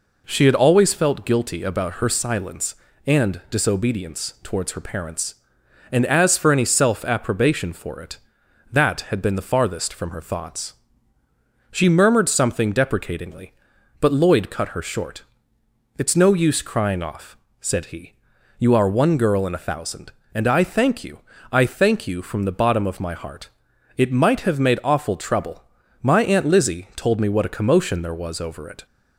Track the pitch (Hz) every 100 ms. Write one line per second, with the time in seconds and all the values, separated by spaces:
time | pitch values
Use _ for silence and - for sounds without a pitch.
0 | _ _ - - 139 120 135 185 196 -
1 | 151 135 98 117 117 85 92 98 90 -
2 | 120 - 120 110 92 85 - - _ _
3 | - 147 107 90 - 107 - 98 120 110
4 | 85 78 - _ - 101 90 - - 104
5 | 82 82 - - _ _ _ _ - 123
6 | 123 156 180 - 156 139 117 - 131 101
7 | - 113 - 95 135 151 87 - - 69
8 | 85 - _ _ _ _ _ 131 139 -
9 | - 101 104 98 - 127 113 85 - -
10 | 87 87 - 87 80 - - _ _ _
11 | _ _ _ _ _ _ _ - 180 165
12 | 202 233 180 - 123 - 110 101 131 104
13 | - 85 - 85 95 _ _ _ _ _
14 | 147 139 175 139 95 - 104 90 - -
15 | 80 - _ _ _ _ _ _ _ -
16 | 135 170 185 190 165 - - 120 104 92
17 | 82 - - - _ _ - 92 80 82
18 | - _ _ _ _ _ 120 117 98 104
19 | 156 156 113 101 95 82 - 78 - -
20 | - _ _ 110 113 139 180 - 262 247
21 | - 73 _ - - 127 131 - 202 226
22 | - 87 - 107 95 90 117 113 98 -
23 | 90 82 78 69 - _ _ _ _ -
24 | 127 127 175 262 196 143 131 120 127 147
25 | - 92 - 110 82 - _ _ _ _
26 | 123 180 226 190 143 190 131 85 92 -
27 | 120 110 104 104 98 - 107 175 - 85
28 | 82 82 85 82 82 80 78 - _ _
29 | _